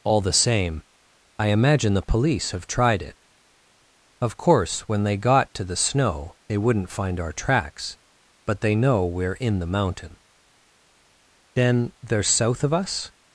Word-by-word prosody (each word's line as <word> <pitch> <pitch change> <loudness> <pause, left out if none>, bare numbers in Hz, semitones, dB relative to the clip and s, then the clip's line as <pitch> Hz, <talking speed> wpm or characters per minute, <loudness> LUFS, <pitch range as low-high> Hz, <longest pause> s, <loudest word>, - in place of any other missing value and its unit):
All 105 -1 +3
the 95 -2 -2
same, 90 -10 +3 0.6
I 110 - +1
imagine 115 0 +4
the 95 - 0
police 140 - 0
have 90 -2 -9
tried 120 -6 +2
it. - - -15 1.0
Of - - -3
course, - - +3
when 105 -2 -1
they 105 0 0
got 125 +6 +3
to 105 - -6
the 90 -1 -8
snow 105 - 0
they 105 - -2
wouldn't 105 -4 0
find 95 -3 -5
our 85 -3 -6
tracks, - - -2 0.5
but 105 -3 -3
they 105 -1 +1
know 115 -4 +2
we're 90 +2 -4
in 110 -5 -2
the 85 - -5
mountain" 95 0 -4 1.4
"Then, 125 -1 +2
they're 115 -4 -1
south 120 +6 +3
of 145 - +1
us?" 185 +4 -2
105 Hz, 155 wpm, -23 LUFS, 95-120 Hz, 1.4 s, imagine